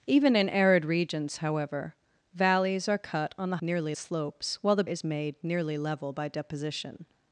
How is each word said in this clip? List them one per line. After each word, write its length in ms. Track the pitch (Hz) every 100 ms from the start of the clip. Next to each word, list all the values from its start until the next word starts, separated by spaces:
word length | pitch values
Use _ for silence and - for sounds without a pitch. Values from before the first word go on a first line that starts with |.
| -
Even 280 | 277 277
in 140 | 226 196
arid 360 | 196 190 180
regions, 520 | 151 170 165 156 147 -
however, 580 | 156 156 147 143 151 _ _ _ _
valleys 540 | 175 185 185 190 190 196
are 100 | 202
cut 380 | - 156 151 -
on 120 | 185
the 80 | 180
nearly 340 | 170 175 156 151
slopes, 640 | - 165 147 - - -
while 140 | 202 202
the 80 |
is 180 | 180 165
made 320 | 160 151 151 139
nearly 340 | 165 175 156 151
level 360 | 151 156 143
by 160 | 139 151
deposition. 760 | 151 147 147 151 147 - - 170 _ _